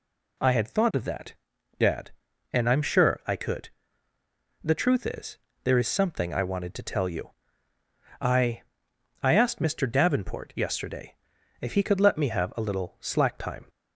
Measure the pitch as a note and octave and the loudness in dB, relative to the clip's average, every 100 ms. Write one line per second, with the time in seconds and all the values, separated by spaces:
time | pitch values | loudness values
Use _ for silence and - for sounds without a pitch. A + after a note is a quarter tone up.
0 | _ _ _ _ C3 B2 G#2+ - A3+ C3 | _ _ _ _ 0 2 0 0 0 0
1 | A2+ - - - _ _ _ _ A2 C2 | -4 -8 -10 -20 _ _ _ _ 0 0
2 | - - _ _ _ B2+ A#2 C3+ D3 G3 | -10 -20 _ _ _ -2 2 0 2 4
3 | C3+ - - G2 - F2 - _ _ _ | 4 2 -4 -4 -4 -6 -8 _ _ _
4 | _ _ _ _ _ _ D#3 D#3 B3 B3+ | _ _ _ _ _ _ -2 0 2 0
5 | - - - - _ _ - B2+ A#2 - | -2 -8 -12 -16 _ _ 2 2 2 0
6 | G3 - F2 D#2 F#2 F#2 F2+ - - A2 | 0 0 -2 0 -2 -2 -4 -8 -4 -2
7 | F#2 E2 - _ _ _ _ _ _ _ | -2 -4 -8 _ _ _ _ _ _ _
8 | _ - B2+ B2+ B2 A#2 _ _ _ _ | _ -6 0 2 0 -4 _ _ _ _
9 | _ _ C3+ E3 A#3+ - D#3+ - B2+ C3 | _ _ 2 2 2 0 -4 -2 -2 2
10 | E3+ C#3 F#2+ - - - G2 - F#2+ D#2 | 2 2 -2 -6 -8 -4 -4 -4 -6 -10
11 | - _ _ _ _ _ B2 G3+ - F#3+ | -12 _ _ _ _ _ -2 0 2 4
12 | G3+ - C#3 G#2 F2+ - G#2+ F#2+ F2+ _ | 4 4 -2 0 -2 -2 -2 -2 -4 _
13 | - - C3 - - B1+ - _ _ | -4 0 0 0 -10 -10 -16 _ _